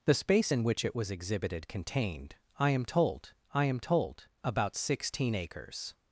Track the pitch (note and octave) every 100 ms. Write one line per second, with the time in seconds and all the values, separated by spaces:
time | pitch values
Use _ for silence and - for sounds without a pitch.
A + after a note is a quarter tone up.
0 | - C#3+ - G3+ A3 B2+ A#2 A2+ A2+ A#2+
1 | G2 F#2 F#2 G2+ F2+ E2+ D#2+ G2 - C#3
2 | G#2 D2+ C#2 - _ - C#3+ C3+ A#2+ F3
3 | C#3+ - - _ _ C#3+ C#3+ B2+ - E3+
4 | E2 - - _ A2 A2 G#2 - - C#3
5 | - - B2+ G#2+ E2 - B1 - - -
6 | _